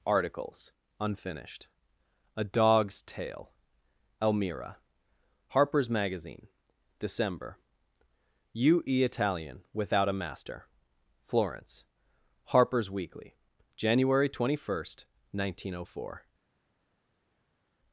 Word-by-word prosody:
articles - - -1 0.3
(unfinished). 100 -6 -6 0.7
A 110 - -1
DOG'S 110 -1 +4
TALE - - -9 0.7
(Elmira) 105 -6 0 0.7
Harper's 140 -1 +4
Magazine, 95 -7 -3 0.5
December. - - -3 0.9
U 150 +9 +5
E 130 -1 +4
ITALIAN 90 - -1
WITHOUT 100 -2 +2
A - - 0
MASTER 85 -8 -7 0.5
(Florence) 60 - -2 0.6
Harper's 125 -4 +4
Weekly, 95 -3 -8 0.4
January 130 +5 +4
twenty 140 +3 -1
first, - - -5 0.3
nineteen 100 -1 -4
oh 90 0 -8
four. 85 - -11
105 Hz, 80 wpm, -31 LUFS, 95-125 Hz, 0.9 s, U